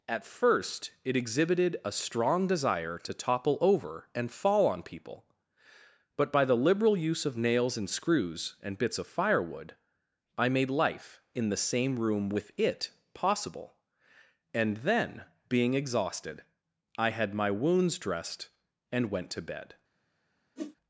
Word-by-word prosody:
At - - -3
first 455 -2 +1
it 130 0 0
exhibited 165 +9 +2
a 105 - -2
strong 115 - +1
desire 110 - 0
to - - -8
topple 125 +3 0
over 190 0 +2
and 120 0 -4
fall 200 +8 +4
on 90 - 0
people, - - -15 0.9
but 145 - +1
by 140 -1 +6
the 130 - +4
liberal 200 - +5
use 160 -2 -1
of 140 -5 -2
nails 120 +1 +2
and 100 -5 -5
screws 85 - 0
and 100 -1 -7
bits - - -1
of - - -6
firewood, - - -1 0.6
I 120 +1 +4
made 130 +1 +2
life 160 +4 -1
in 115 -4 -1
the 100 - 0
same 125 +4 +1
room 105 -3 0
with 105 -2 -5
it - - 0 0.2
possible, - - -2 0.8
and 110 -2 +1
then, - - 0 0.2
being 125 0 +3
exhausted, 135 -3 -3 0.5
I 115 0 +3
had 110 -2 -2
my 105 -1 +1
wounds 170 - +2
dressed, 85 - -6 0.4
and 125 -3 -1
went 90 -3 -5
to - - -6
bed. - - -11
125 Hz, 145 wpm, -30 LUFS, 110-160 Hz, 0.9 s, by